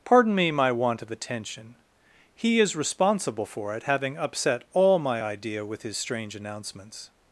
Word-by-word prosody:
Pardon 245 -4 +7
me 175 -3 +4
my 135 -3 +3
want 120 -1 0
of 115 -1 -13
attention; 115 0 -9 0.6
he 230 0 +2
is 210 -6 +4
responsible 170 - 0
for 105 +2 -7
it, 115 - -9
having 140 0 -1
upset 140 -5 -1
all 190 0 +6
my 125 -7 -2
idea 105 0 -6
with 110 0 -10
his 110 -4 -6
strange 110 -4 -5
announcements. 105 0 -12
120 Hz, 165 wpm, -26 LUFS, 110-165 Hz, 0.6 s, Pardon